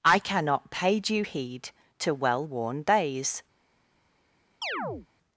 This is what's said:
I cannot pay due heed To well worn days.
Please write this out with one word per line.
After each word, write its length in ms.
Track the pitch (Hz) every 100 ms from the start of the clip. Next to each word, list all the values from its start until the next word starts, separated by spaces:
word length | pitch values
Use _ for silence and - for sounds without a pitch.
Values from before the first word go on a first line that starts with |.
I 140 | 160 190
cannot 540 | - 196 151 139 -
pay 300 | - 185 214
due 240 | 196 214
heed 480 | 208 156 123 123 - _ _ _
To 140 | -
well 320 | 139 131 123 156
worn 380 | 127 117 139
days. 580 | 151 214 156 131 135 - _ _ _ _ _ _ _ _ _ _ _ _ 960 - 539 339 - _ _